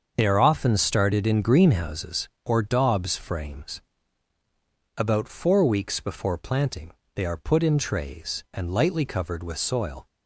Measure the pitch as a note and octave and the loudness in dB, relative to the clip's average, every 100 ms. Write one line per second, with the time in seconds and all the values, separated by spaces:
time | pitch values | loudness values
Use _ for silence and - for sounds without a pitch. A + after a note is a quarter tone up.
0 | _ - G#2+ G2 C3 D#3 B2 G#2 - A2 | _ 0 2 4 4 4 2 2 2 2
1 | G2+ G#2 G#2+ A2 G#2 C#3 F#3 F#2 D#2+ D#2 | 2 2 2 0 4 6 6 4 -2 -8
2 | - - - _ - A#2 G#2+ B2 C3+ G2+ | -8 -10 -10 _ -2 -2 0 0 2 0
3 | F2+ - - E2+ D2 C#2 - - _ _ | -2 -8 -6 -6 -6 -12 -14 -16 _ _
4 | _ _ _ _ _ _ _ _ _ - | _ _ _ _ _ _ _ _ _ -4
5 | A2 G#2+ A2 - E3+ G3 D3 G2+ G2+ - | 0 0 -2 -2 2 4 4 2 0 -6
6 | - - G2 E2+ - C3 C#3+ - D#2+ - | -6 -4 -4 -4 -2 0 0 -4 -14 -20
7 | _ - F2+ E2 - D#3+ D#3+ D3 - F#2 | _ -6 -4 -4 0 2 4 2 0 -4
8 | C#2+ C2 - - _ - F2 G2 E3 E3 | -4 -10 -10 -12 _ -8 -4 0 0 0
9 | C#3 G2 F2 E2 F2 D#2 - B2+ F2 C#2 | -4 -4 -4 -6 -8 -6 -4 -2 -4 -8
10 | - _ | -16 _